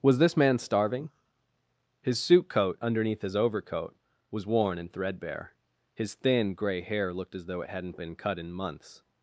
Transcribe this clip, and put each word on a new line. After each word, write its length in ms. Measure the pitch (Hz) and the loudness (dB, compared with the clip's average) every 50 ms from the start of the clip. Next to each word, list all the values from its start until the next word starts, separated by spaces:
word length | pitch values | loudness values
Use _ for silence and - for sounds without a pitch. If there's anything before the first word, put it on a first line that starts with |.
| - | 6
Was 140 | 139 131 | 6 6
this 180 | 123 160 170 - | 6 4 4 6
man 220 | 160 143 135 127 | 4 4 6 4
starving? 520 | 117 - - 113 101 104 104 117 131 156 151 _ _ _ _ _ _ _ _ _ _ _ _ _ _ _ _ _ _ | 2 0 0 2 2 2 2 -2 -6 -8 -12 _ _ _ _ _ _ _ _ _ _ _ _ _ _ _ _ _ _
His 180 | _ 131 120 - | _ -2 -2 -2
suit 300 | - - 175 180 - _ | 6 6 6 6 6 _
coat, 260 | - 113 98 92 - _ | 0 2 2 2 0 _
underneath 400 | - 117 113 110 110 110 107 - | -2 -2 0 0 0 0 -2 -2
his 140 | - 95 95 | -4 -2 0
overcoat, 600 | 101 113 117 107 104 - - - 82 82 82 _ _ _ _ _ _ _ _ | 0 0 0 0 -4 -6 -4 -6 -6 -6 -8 _ _ _ _ _ _ _ _
was 160 | - 107 90 | -8 -8 -4
worn 320 | 101 113 113 107 98 87 85 | 0 2 2 2 2 0 -4
and 120 | 85 87 | -8 -10
threadbare. 640 | - 95 95 95 95 87 87 82 71 - - - _ _ _ _ _ _ _ _ _ | -6 -6 -4 -4 -4 -6 -8 -8 -8 -8 -10 -12 _ _ _ _ _ _ _ _ _
His 200 | - 113 101 - | -8 -8 -8 -8
thin, 400 | _ - 131 127 120 107 98 92 | _ 0 2 2 2 2 0 -2
gray 260 | - 104 101 95 90 | -2 -4 -2 -2 -4
hair 340 | 85 - 107 104 101 90 90 | -6 -4 -4 -2 -2 -2 -4
looked 220 | 92 90 _ - | -6 -8 _ -10
as 120 | 95 85 | -12 -8
though 140 | 87 90 87 | -8 -8 -8
it 80 | - - | -8 -8
hadn't 280 | 98 92 90 90 82 | -8 -8 -8 -8 -8
been 180 | - 87 82 82 | -8 -10 -10 -10
cut 240 | - - 104 98 87 | -6 -6 -6 -4 -4
in 140 | 85 85 87 | -8 -10 -8
months. 480 | 90 95 87 73 - - - - - _ _ _ _ | -8 -8 -8 -8 -12 -18 -20 -20 -20 _ _ _ _